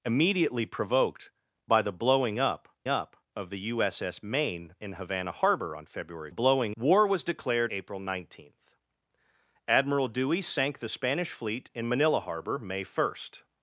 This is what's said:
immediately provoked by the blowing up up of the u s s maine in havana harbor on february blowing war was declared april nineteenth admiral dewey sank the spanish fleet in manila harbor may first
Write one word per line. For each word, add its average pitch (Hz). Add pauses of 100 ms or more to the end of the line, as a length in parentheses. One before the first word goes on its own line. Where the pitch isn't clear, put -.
immediately 139
provoked 107 (380)
by 110
the 101
blowing 117
up 117 (200)
up 123 (200)
of 92
the 98
u 113
s 98
s 92
maine 104
in 98
havana 92
harbor 113
on 76
february 80
blowing 117
war 180
was 196
declared 120
april 98
nineteenth 92 (880)
admiral 135
dewey 131
sank 139
the 113
spanish 151
fleet 113
in 117
manila 135
harbor 87
may 98
first - (180)